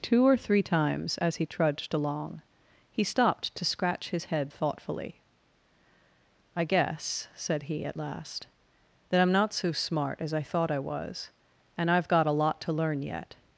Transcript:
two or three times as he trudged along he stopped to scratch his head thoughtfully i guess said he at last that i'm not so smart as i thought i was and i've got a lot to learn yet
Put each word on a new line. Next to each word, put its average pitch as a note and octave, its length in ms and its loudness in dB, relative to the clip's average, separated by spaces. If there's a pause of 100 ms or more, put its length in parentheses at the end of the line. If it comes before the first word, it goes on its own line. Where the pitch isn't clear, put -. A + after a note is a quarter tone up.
two B3 240 4
or C4+ 100 8
three G#3 280 2
times D#3 540 0
as E3+ 200 0
he D#3+ 100 -2
trudged - 460 0
along D3+ 480 -4 (520)
he G#3+ 100 0
stopped - 520 2
to - 100 -8
scratch - 460 -2
his E3+ 160 -4
head D3 260 -2
thoughtfully - 680 -4 (1400)
i E3+ 100 0
guess - 720 -2
said D3+ 280 -4
he D3+ 220 -4
at D3+ 140 -8
last D3+ 500 -10 (640)
that F3+ 100 4
i'm F3+ 120 6
not G#3 220 2
so E3+ 180 -2
smart D3 480 -2
as D#3 140 -2
i D#3 80 0
thought E3 280 -2
i D3 80 0
was D3+ 520 -6 (460)
and E3+ 140 0
i've F3 180 2
got E3 180 4
a D3+ 60 2
lot D3+ 300 0
to E3 100 -2
learn D#3 300 0
yet E2+ 340 -8 (220)